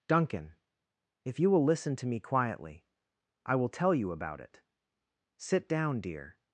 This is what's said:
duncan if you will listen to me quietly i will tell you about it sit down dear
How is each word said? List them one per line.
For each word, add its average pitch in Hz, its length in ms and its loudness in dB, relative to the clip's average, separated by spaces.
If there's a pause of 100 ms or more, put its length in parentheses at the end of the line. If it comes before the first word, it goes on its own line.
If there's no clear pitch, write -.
duncan 120 480 0 (680)
if 131 160 -8
you 180 100 4
will 180 140 6
listen 147 320 2
to 123 100 -8
me 120 140 -2
quietly 110 680 -2 (600)
i 131 100 2
will 123 140 2
tell 180 260 2
you 104 160 0
about 80 300 -8
it - 220 -20 (760)
sit - 300 -2
down 156 320 0
dear 78 400 -10 (140)